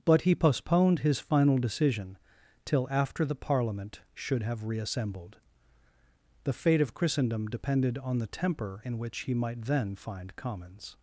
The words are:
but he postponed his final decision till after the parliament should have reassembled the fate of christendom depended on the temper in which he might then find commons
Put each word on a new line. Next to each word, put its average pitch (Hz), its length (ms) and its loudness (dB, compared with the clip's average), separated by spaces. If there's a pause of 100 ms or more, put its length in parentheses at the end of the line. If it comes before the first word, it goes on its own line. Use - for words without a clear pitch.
but 160 160 6
he 180 140 4
postponed 170 640 4
his 139 200 2
final 143 380 4
decision 113 600 -2 (480)
till 131 240 0
after 139 360 0
the 135 100 -4
parliament 107 640 -2 (120)
should 123 300 -2
have 110 220 -6
reassembled 110 720 -6 (1040)
the 135 100 -2
fate 160 280 2
of 143 120 0
christendom 117 540 0
depended 127 500 0
on 127 200 -4
the 113 100 -4
temper 110 580 -4
in 120 140 -6
which 117 220 -8
he 127 140 -4
might 117 300 -4
then 113 320 -2
find 92 400 -10
commons 95 640 -10